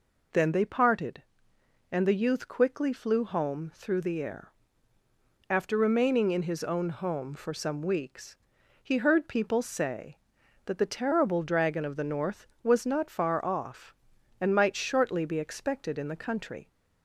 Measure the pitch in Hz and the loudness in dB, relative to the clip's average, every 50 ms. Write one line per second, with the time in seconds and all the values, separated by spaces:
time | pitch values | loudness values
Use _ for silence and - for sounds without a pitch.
0 | _ _ _ _ _ _ - 175 160 160 160 185 214 - - - 247 240 226 - | _ _ _ _ _ _ 2 2 2 4 2 2 0 0 2 2 4 4 4 2
1 | 165 117 - - _ _ _ _ _ _ _ _ _ _ _ _ _ _ - 180 | -2 -10 -10 -12 _ _ _ _ _ _ _ _ _ _ _ _ _ _ 0 2
2 | 190 190 202 190 226 247 262 247 - - - - 247 262 _ - 294 277 247 - | 2 2 2 2 2 2 0 0 -2 -12 2 2 2 2 _ -2 -2 -2 -2 -4
3 | - 220 220 226 240 202 185 175 151 143 139 147 160 160 - - - - 190 185 | -2 0 0 0 0 -2 -2 -2 -2 -2 -4 -6 -8 -10 -12 -14 -6 -2 -2 -2
4 | 175 180 170 160 143 113 95 - - - _ _ _ _ _ _ _ _ _ _ | -2 -2 -4 -4 -6 -6 -8 -12 -16 -20 _ _ _ _ _ _ _ _ _ _
5 | _ _ _ _ _ _ _ _ _ _ 190 190 180 - 220 214 220 214 226 233 | _ _ _ _ _ _ _ _ _ _ 0 0 0 0 2 2 4 4 4 4
6 | 240 269 262 240 214 190 175 175 170 170 170 160 - - 170 175 175 175 156 - | 4 4 4 4 4 4 2 0 0 -2 -4 -4 -2 -2 -2 -2 -2 -4 -4 -4
7 | 185 180 165 143 131 135 143 - - 165 156 - - 156 147 147 151 185 196 160 | -4 -4 -4 -4 -6 -8 -12 -10 -8 -8 -8 -4 -4 -4 -4 -2 -2 -2 -2 -2
8 | 131 - _ - - - - _ _ _ _ _ _ _ _ _ _ - 262 247 | -2 -6 _ -20 -20 -20 -20 _ _ _ _ _ _ _ _ _ _ -2 -2 2
9 | 214 294 311 330 294 - - 233 220 - 226 233 247 - - - 156 135 123 107 | 4 4 4 4 2 0 -2 -2 0 0 0 -2 -2 -2 -4 -4 -2 -2 -2 -8
10 | - - 143 _ _ _ _ _ _ _ _ _ _ - 190 - 208 - - - | -10 -16 -20 _ _ _ _ _ _ _ _ _ _ -8 0 0 0 -2 0 -4
11 | 240 269 311 339 302 202 180 170 165 151 170 165 165 160 156 165 151 147 139 147 | 0 2 4 4 4 4 2 -2 0 2 2 2 2 2 0 -2 -4 -4 -4 -4
12 | 147 147 147 143 147 180 202 - - _ _ _ - 226 240 233 - 254 269 302 | -4 -2 -2 0 -2 -2 -4 -6 -16 _ _ _ 2 2 2 2 2 -2 -2 -2
13 | 311 - - - 170 165 165 - - 180 190 160 120 120 - - - - _ _ | -2 -4 -2 -2 0 0 0 0 0 -2 -2 -2 -4 -8 -12 -16 -20 -20 _ _
14 | _ - _ _ _ _ _ _ 185 196 196 202 202 202 - - - - - 262 | _ -20 _ _ _ _ _ _ 0 2 4 4 4 2 2 -4 -6 0 2 2
15 | 254 - - 170 160 151 170 156 156 - - - - 277 277 269 - 165 143 147 | 2 2 0 -4 -2 -2 -4 -6 -6 -8 -12 -6 -4 -4 -4 -4 -6 -6 -6 -4
16 | 143 147 160 - - - 226 220 - - - - - _ _ _ _ _ _ _ | -6 -6 -8 -8 -6 -6 -6 -6 -6 -8 -12 -14 -14 _ _ _ _ _ _ _